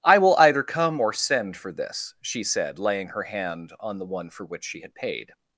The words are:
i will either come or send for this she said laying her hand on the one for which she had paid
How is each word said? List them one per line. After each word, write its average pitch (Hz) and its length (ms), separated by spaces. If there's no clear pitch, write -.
i 185 140
will 190 200
either 143 260
come 160 360
or 107 140
send 107 420
for - 160
this - 500
she - 220
said 76 360
laying 98 300
her 101 140
hand 87 560
on 104 200
the 92 60
one 90 260
for 95 160
which - 160
she - 180
had - 160
paid 71 380